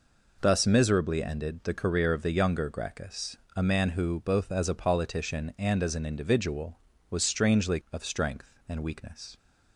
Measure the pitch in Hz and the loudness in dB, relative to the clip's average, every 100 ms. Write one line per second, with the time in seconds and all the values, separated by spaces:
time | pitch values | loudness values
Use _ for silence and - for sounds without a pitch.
0 | _ _ _ _ 101 95 - 113 117 98 | _ _ _ _ 2 4 4 4 6 4
1 | 80 80 - 76 76 82 - 87 95 87 | 2 -2 -2 -4 -6 -6 -6 -2 0 2
2 | 82 80 82 82 95 82 76 - 52 - | 2 2 0 2 2 0 -4 -6 -8 -10
3 | 95 - - - _ - 92 98 92 85 | -14 -10 -12 -12 _ 0 2 2 2 0
4 | 85 85 95 98 - 95 87 82 - 87 | 0 -2 0 0 0 -2 -2 0 2 2
5 | 82 82 - 80 80 - 101 101 87 80 | 0 -4 -4 -4 -6 -4 0 0 0 -2
6 | 78 73 76 123 95 73 80 - _ _ | -4 -6 0 0 0 -4 -8 -12 _ _
7 | _ 87 - - 110 110 92 82 _ 82 | _ -2 -2 2 4 4 4 -2 _ -10
8 | - - 76 64 - _ - 80 78 78 | -6 -2 -2 -2 -16 _ -8 -4 -4 -6
9 | 71 - - - _ _ _ | -12 -14 -18 -18 _ _ _